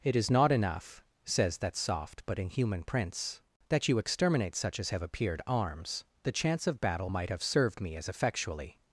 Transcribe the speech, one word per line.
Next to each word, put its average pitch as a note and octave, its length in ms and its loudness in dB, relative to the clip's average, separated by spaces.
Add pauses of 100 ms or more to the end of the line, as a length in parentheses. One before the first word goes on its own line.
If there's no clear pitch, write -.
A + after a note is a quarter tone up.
"It C3 120 2
is A#2 160 4
not C3+ 200 8
enough," G2 520 0 (220)
says - 340 0
that F#2 160 -2
soft - 500 -4
but - 140 -4
inhuman G2 440 -2
prince, - 580 -4 (280)
"that D3+ 180 2
you C3 120 4
exterminate B2+ 560 2
such - 240 -2
as G2 100 -4
have F#2 120 -2
appeared E2+ 440 -2
arms; F#2+ 600 -2 (180)
the C3 80 -2
chance D#3+ 360 0
of D3 140 -2
battle F2+ 280 0
might F2 220 -2
have F2+ 140 -4
served B2 380 2
me E2 160 -4
as D2+ 120 -8
effectually. E2+ 680 -4 (140)